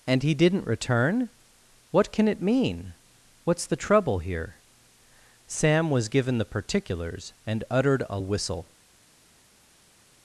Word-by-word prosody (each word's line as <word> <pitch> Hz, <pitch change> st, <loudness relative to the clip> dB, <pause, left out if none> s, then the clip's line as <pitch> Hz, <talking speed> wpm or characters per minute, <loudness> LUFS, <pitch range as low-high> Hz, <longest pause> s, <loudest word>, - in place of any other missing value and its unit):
And 130 Hz, +1 st, +3 dB
he 155 Hz, +2 st, +3 dB
didn't 175 Hz, +3 st, +4 dB
return? 130 Hz, -, +1 dB, 0.6 s
What -, -, +4 dB
can 215 Hz, -1 st, +3 dB
it 205 Hz, -3 st, -1 dB
mean?" 95 Hz, -, 0 dB, 0.5 s
"What's 175 Hz, +1 st, 0 dB
the 170 Hz, -, -1 dB
trouble 200 Hz, -, +3 dB
here?" 85 Hz, -1 st, -7 dB, 0.9 s
Sam 160 Hz, +1 st, +3 dB
was 125 Hz, -6 st, +1 dB
given 130 Hz, 0 st, +1 dB
the 110 Hz, -, -1 dB
particulars, 100 Hz, -, -5 dB
and 110 Hz, 0 st, -3 dB
uttered 135 Hz, +3 st, +3 dB
a 100 Hz, -, -5 dB
whistle. 100 Hz, +1 st, -4 dB
130 Hz, 125 wpm, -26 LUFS, 105-175 Hz, 0.9 s, didn't